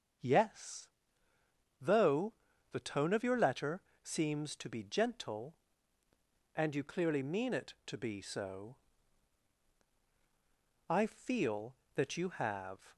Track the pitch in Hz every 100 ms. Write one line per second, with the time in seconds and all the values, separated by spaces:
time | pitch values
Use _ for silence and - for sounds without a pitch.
0 | _ _ 127 151 214 - - - - _
1 | _ _ _ _ _ _ _ _ 131 214
2 | 180 143 208 _ _ _ _ - - 143
3 | 156 214 240 247 151 - 139 180 _ _
4 | - - 151 147 151 - 120 117 101 190
5 | 240 226 - 107 131 _ _ _ _ _
6 | _ _ _ _ _ - 156 143 139 -
7 | 165 147 135 185 254 156 - - - 107
8 | 113 101 - 110 98 95 104 131 _ _
9 | _ _ _ _ _ _ _ _ _ _
10 | _ _ _ _ _ _ _ _ - 175
11 | 220 - - 247 135 104 110 - _ -
12 | 135 - 180 - 120 101 95 98 -